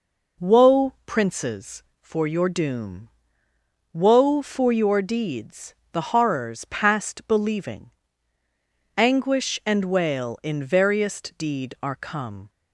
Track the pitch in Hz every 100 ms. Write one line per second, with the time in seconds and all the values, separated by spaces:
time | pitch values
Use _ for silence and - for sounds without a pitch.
0 | _ _ _ _ 180 226 254 269 269 _
1 | - 226 196 - 131 104 - - _ _
2 | _ 160 151 165 180 175 151 123 104 90
3 | 113 _ _ _ _ _ _ _ _ 165
4 | 196 240 277 294 269 - 247 226 208 202
5 | 190 233 214 123 - - - _ _ 170
6 | 156 233 233 151 117 113 - - 208 214
7 | - - - 214 214 214 147 - 120 _
8 | _ _ _ _ _ _ _ _ _ -
9 | 233 269 269 269 - - - 208 185 185
10 | 165 135 123 113 151 151 135 180 196 208
11 | 208 - - _ 156 139 127 - 139 131
12 | - 156 120 101 104 _ _